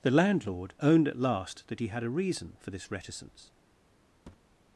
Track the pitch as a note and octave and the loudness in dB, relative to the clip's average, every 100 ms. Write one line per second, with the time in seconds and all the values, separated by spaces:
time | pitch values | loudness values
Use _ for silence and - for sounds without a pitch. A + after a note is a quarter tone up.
0 | C3+ C#3+ F#3+ F#3 G2+ F2+ F#2+ - C#3+ E3 | 4 4 4 2 -2 -6 -8 0 6 6
1 | D3+ A#2+ B2+ G2+ F#2 - - A2 A2+ A#2 | 6 0 0 0 -4 -14 -12 -6 -6 -4
2 | A#2 C#3+ F#3+ - E2+ - - F#2+ - G2 | -4 -2 -2 -4 -8 -14 -12 -12 -10 -10
3 | - - - - - _ _ _ _ _ | -10 -16 -16 -20 -20 _ _ _ _ _
4 | _ _ - - _ _ _ | _ _ -20 -20 _ _ _